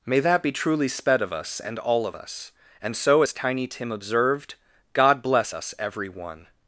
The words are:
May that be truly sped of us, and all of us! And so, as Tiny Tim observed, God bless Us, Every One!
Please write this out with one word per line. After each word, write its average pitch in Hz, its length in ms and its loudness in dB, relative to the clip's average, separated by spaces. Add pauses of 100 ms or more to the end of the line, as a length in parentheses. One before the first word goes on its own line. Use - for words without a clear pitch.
May 127 140 2
that 170 220 4
be 147 100 -2
truly 151 360 0
sped 131 340 2
of 95 100 -4
us, 80 280 -8
and 113 180 -8
all 117 300 0
of 90 100 -8
us! - 380 -16 (280)
And 113 140 -6
so, 147 280 4
as 139 120 2
Tiny 127 340 -2
Tim 120 240 -8
observed, 117 640 -2 (380)
God 135 300 4
bless 127 320 2
Us, - 260 -10
Every 104 300 -6
One! 85 400 -12 (200)